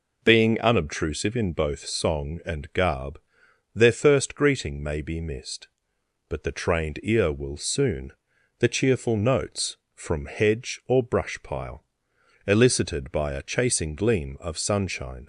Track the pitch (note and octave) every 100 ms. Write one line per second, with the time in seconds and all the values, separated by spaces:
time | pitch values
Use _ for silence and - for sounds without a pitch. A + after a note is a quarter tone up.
0 | _ _ - A2+ A2+ A2+ A2 A2+ D2+ -
1 | D#2+ D2 G#2 B2 G2 D#2 D2+ C#2 - -
2 | G2 D#2 C#2+ E2 - D2+ C#2 - F2+ C2+
3 | C#2 D#2+ _ _ _ _ _ G2+ A#2 A2+
4 | D3 C#3 - - C#3+ C3+ D2 C#2+ D2 D2+
5 | D2+ E2 E2 C2 - - - _ _ _
6 | _ _ _ D2+ D#2+ - - E2 D#2 C#2+
7 | - A2+ F2 C#2 C#2 D2 - - C3+ C#2+
8 | C2+ _ _ _ _ _ A#2+ - C3+ B2
9 | - A2 A2+ A#2+ - - - - _ _
10 | - E2 C#2+ - G#2+ A2+ - - - C3
11 | B2 G2+ - - - C#2 B1+ B1+ _ _
12 | _ _ _ _ - G#2 B2 - F2+ D#2
13 | C2+ D#2 D2 C#2 - - B2+ - D#2 D2
14 | A2 G#2 C#2 C#2 F2 D#2+ - G#2 F#2+ -
15 | C2 B1+